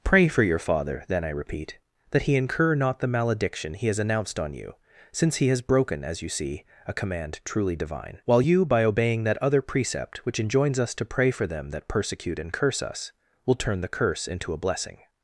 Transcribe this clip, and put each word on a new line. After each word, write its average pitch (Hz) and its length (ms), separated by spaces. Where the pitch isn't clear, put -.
Pray 185 240
for 135 160
your 82 160
father, 73 480
then, 87 160
I 80 60
repeat, 76 480
that 147 140
he 143 120
incur 151 400
not 131 240
the 131 80
malediction 113 680
he 120 120
has 104 120
announced 107 400
on 76 140
you; 50 200
since - 260
he 135 120
has 127 120
broken, 127 420
as 80 180
you 80 80
see, 71 340
a - 60
command 85 520
truly 98 300
divine; 78 500
while 120 160
you, 175 240
by 127 200
obeying 113 400
that 107 180
other 139 200
precept - 600
which - 160
enjoins 131 400
us 120 140
to - 100
pray 131 260
for 117 160
them 76 240
that 73 180
persecute - 500
and 82 140
curse - 300
us, - 300
will 127 120
turn 98 260
the 92 60
curse - 380
into 90 280
a 76 40
blessing. 87 400